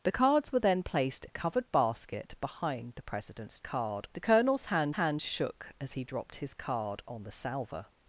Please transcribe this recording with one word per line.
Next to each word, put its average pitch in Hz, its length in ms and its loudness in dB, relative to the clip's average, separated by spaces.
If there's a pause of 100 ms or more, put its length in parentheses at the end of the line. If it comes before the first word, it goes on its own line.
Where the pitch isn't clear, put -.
The 196 80 4
cards 285 400 4
were 254 80 4
then 185 220 4
placed 135 440 0
a - 40 -12
covered - 440 -2
basket 113 680 0
behind 127 540 -4
the - 80 -12
President's - 560 -8
card. 107 560 -4
The - 60 -8
Colonel's 247 460 4
hand 151 300 0
hand 151 300 0
shook - 480 -4 (120)
as 135 120 -6
he 127 120 -4
dropped - 320 -6
his - 160 -6
card 107 540 -2
on 117 160 -10
the 101 80 -10
salver. 120 560 -4 (220)